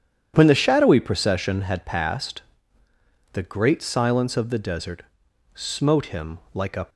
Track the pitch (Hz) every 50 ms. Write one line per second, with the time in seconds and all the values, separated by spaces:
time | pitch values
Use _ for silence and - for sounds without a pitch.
0 | _ _ _ _ _ _ - 160 156 156 139 - - - 262 294 294 254 151 117
1 | - - 104 - - 107 92 87 - - 95 98 98 92 95 90 - - - 85
2 | 80 78 85 135 - - - - _ _ _ _ _ _ _ _ _ _ _ _
3 | _ _ _ _ _ _ - 104 92 _ - 98 107 131 165 - - - - 131
4 | 120 120 123 127 123 120 - 123 113 113 120 110 101 98 87 80 - 87 87 -
5 | - _ _ _ _ _ _ _ _ _ _ - - - - - 139 143 156 151
6 | 131 - - 82 78 80 82 - _ _ _ 95 98 98 - 98 - _ _